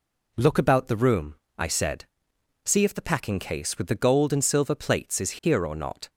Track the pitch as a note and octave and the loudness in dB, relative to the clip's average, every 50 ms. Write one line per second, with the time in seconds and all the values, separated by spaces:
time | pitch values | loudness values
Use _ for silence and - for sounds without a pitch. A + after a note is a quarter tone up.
0 | _ _ _ _ _ _ _ - A#2 D3+ - - C3 D3 C3+ C3 - - A#2+ G2+ | _ _ _ _ _ _ _ 2 2 4 4 4 4 4 4 4 2 0 0 2
1 | A#2+ C3 A#2 F2+ D2+ D2+ D2+ _ _ _ _ - E2 E2 - - - D2+ C2+ - | 4 4 4 2 0 -6 -14 _ _ _ _ -6 -6 -4 -2 -2 -2 -2 -4 -6
2 | - _ _ _ _ _ _ _ _ _ _ _ _ - - G#3 G3+ G3 - - | -12 _ _ _ _ _ _ _ _ _ _ _ _ 0 2 2 2 0 -2 -6
3 | - - E3+ C3 - - G2+ F2+ - - E2+ C#2+ D2 - - - F#2+ - B2 - | -4 -4 -4 -4 -2 -4 -4 -4 -4 -6 -8 -6 -6 -8 -6 -6 -4 -4 -2 2
4 | - B2 C3 C#3+ D3 C#3+ C#3+ C#3+ C3+ - - C#3+ C#3+ - D3 _ - - A#2+ D#2+ | 4 4 4 4 2 2 0 0 0 2 2 0 0 0 -4 _ 0 -2 -2 -2
5 | - _ - - F#2+ F#2 - - - E3 D3 G#2 E2+ D2+ D2+ D#2 C#2+ C2 - - | -2 _ -6 -4 -4 -4 -6 -4 0 0 0 2 0 -2 -4 -6 -6 -8 -8 -10
6 | - - _ | -16 -20 _